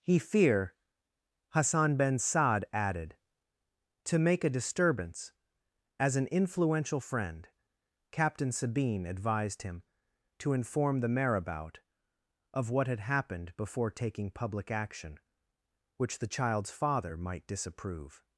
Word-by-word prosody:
He 180 0 +5
fear, 155 - +4 0.7
Hassan 155 0 +4
ben 135 -1 +3
Saad 115 - +4
added, 95 -6 -2 0.9
to 170 - +3
make 170 +2 +4
a 160 - +4
disturbance, 130 - 0 0.7
as 135 0 +3
an 135 -1 +2
influential 165 -4 +2
friend 100 - -5 0.6
Captain 150 -5 +1
Sabine 120 -5 0
advised 105 +4 -2
him 90 -3 -9 0.6
to 145 - 0
inform 135 +3 +1
the 120 -1 +1
marabout 95 -11 -1 0.7
of 130 -3 -2
what 135 +1 +2
had 125 -4 -2
happened 100 -9 -2
before 110 +2 -2
taking 105 -4 -5
public 105 +1 -6
action 105 -8 -6 0.8
which 125 -2 -2
the 115 - -4
child's 110 -5 -1
father 140 - -1
might 90 +1 -7
disapprove. 90 -5 -8
120 Hz, 120 wpm, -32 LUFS, 95-140 Hz, 0.9 s, He